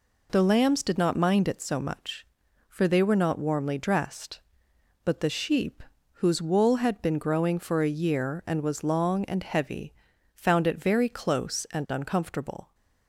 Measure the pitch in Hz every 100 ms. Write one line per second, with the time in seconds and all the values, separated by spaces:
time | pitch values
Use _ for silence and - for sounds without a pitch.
0 | _ _ _ 196 185 220 269 277 - 185
1 | 170 165 175 202 175 - - 139 139 -
2 | - - _ _ _ _ _ - 185 180
3 | 196 208 170 - 147 151 143 143 196 190
4 | - - - - _ _ _ _ _ _
5 | - 165 156 - - 294 - _ - _
6 | _ _ 180 165 160 190 220 247 240 214
7 | 165 156 156 156 170 170 - 165 156 151
8 | 170 143 131 160 - 160 151 143 151 160
9 | 170 190 196 190 - 160 139 - - _
10 | _ _ _ _ - 170 165 156 185 220
11 | 247 - - 135 117 - - 156 143 135
12 | 143 190 160 - 139 - - _ _ _